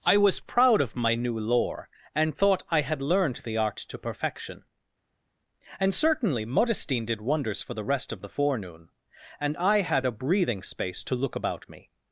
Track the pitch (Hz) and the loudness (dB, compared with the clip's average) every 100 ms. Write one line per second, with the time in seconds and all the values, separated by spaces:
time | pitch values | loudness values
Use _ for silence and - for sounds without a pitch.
0 | 175 202 202 180 - - 254 214 127 120 | 4 4 4 2 -2 2 4 4 2 0
1 | 117 117 123 113 107 123 98 - - _ | 0 0 -2 -2 2 2 2 -4 -12 _
2 | - 151 156 - 202 190 - 160 135 143 | -6 0 0 4 2 2 2 0 2 -2
3 | 139 190 160 117 120 110 110 - - 127 | 2 2 2 -2 -4 0 0 -2 -10 -6
4 | 120 107 151 - - 90 _ _ _ _ | -6 -4 -4 -4 -12 -12 _ _ _ _
5 | _ _ _ _ _ _ - - 196 - | _ _ _ _ _ _ -20 -2 0 2
6 | 262 - 202 123 107 139 233 220 - 123 | 0 2 0 0 0 0 2 0 0 -2
7 | 113 107 107 151 113 98 - 110 107 135 | -2 -4 -2 0 -2 -4 -6 -6 -2 -2
8 | - 95 101 - 143 127 92 82 82 _ | -2 -6 -8 -2 0 0 -6 -12 -20 _
9 | _ - - - 147 156 180 214 190 147 | _ -20 -20 -6 -6 0 0 2 2 0
10 | 127 113 131 202 143 101 - - 95 87 | 0 -4 0 2 2 -2 -6 -4 -4 -4
11 | - 123 131 - 98 87 - 80 _ _ | -4 -2 -2 -2 -4 -4 -10 -18 _ _
12 | _ | _